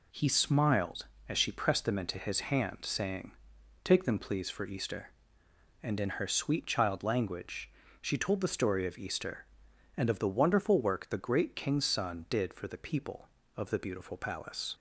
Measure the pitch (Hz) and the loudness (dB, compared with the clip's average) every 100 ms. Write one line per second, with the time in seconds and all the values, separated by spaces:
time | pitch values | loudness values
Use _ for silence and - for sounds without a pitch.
0 | _ - 143 - - 143 151 113 85 - | _ 0 2 2 4 4 6 4 2 -6
1 | - - - 104 - - - - - 101 | -14 -18 -6 0 0 2 2 2 0 0
2 | 90 95 - 98 - 139 98 95 - - | -2 -4 -4 -4 0 0 0 -4 -8 -4
3 | 98 95 - - - - - - - 185 | -4 -4 -8 -18 -20 -20 -20 -14 4 4
4 | 139 107 - 98 90 - 101 98 - 95 | 6 -2 -2 -4 -4 -6 -8 -6 -6 -8
5 | - - _ _ _ _ _ _ 113 104 | -8 -20 _ _ _ _ _ _ -4 -2
6 | 101 - 98 - - 156 - - 107 95 | -2 -2 -2 -2 0 -2 0 2 2 2
7 | 104 123 104 87 - - - - - - | 0 2 0 -4 -8 -12 -12 -20 -20 -12
8 | - 139 - 196 185 - 113 95 92 98 | -4 -2 0 0 0 2 2 4 0 -4
9 | 95 - 95 - - - - - _ - | -8 -6 -6 -8 -16 -20 -20 -20 _ 0
10 | 117 107 104 95 160 196 - 190 107 92 | 0 2 2 4 6 4 4 4 4 0
11 | - 98 - 127 - - - 143 - - | -2 -6 2 2 2 -2 0 0 2 -2
12 | 92 85 82 113 92 - 101 95 - 131 | -2 -6 -2 -2 -2 -4 -8 -8 -4 -4
13 | - 92 - _ _ - 104 107 101 92 | -4 -10 -16 _ _ -8 -2 -2 -2 -8
14 | - 92 - 82 - - - - | -8 -8 -6 -6 -8 -8 -8 -8